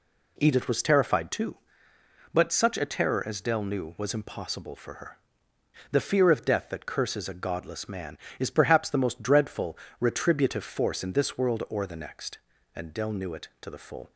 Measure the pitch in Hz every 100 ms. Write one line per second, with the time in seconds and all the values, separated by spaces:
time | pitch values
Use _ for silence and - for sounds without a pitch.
0 | _ _ _ - 151 127 - 117 - 147
1 | 127 87 82 - 220 - _ _ _ _
2 | _ _ - 160 165 - 233 - 143 -
3 | 165 110 107 104 117 113 101 101 80 90
4 | 104 110 - - 95 - 76 71 - -
5 | - - _ _ _ _ _ - - 143
6 | - 202 185 143 - 104 - 90 - -
7 | 120 107 95 90 95 90 82 85 - 95
8 | 78 78 - - 127 - 131 160 - 139
9 | 127 - 113 143 139 - 87 - - -
10 | 120 - - 147 131 107 - - 113 85
11 | 92 113 139 - 127 110 - 107 95 82
12 | 73 - - - _ _ _ - 82 110
13 | 107 104 92 80 - _ - 76 - 69
14 | -